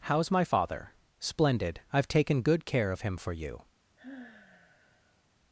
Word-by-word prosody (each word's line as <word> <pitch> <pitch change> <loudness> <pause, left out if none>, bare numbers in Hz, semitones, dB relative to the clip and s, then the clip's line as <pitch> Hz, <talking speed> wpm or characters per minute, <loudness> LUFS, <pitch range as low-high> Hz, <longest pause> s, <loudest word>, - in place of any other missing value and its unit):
"How's 160 +6 +1
my 185 -1 +4
father?" 170 - -1 0.3
"Splendid. 120 - 0
I've 140 0 +2
taken 150 -3 +3
good 160 +5 +2
care 110 -9 0
of 95 - -8
him 100 -4 -4
for 85 - -7
you." 80 -2 -10
140 Hz, 130 wpm, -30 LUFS, 95-155 Hz, 0.3 s, my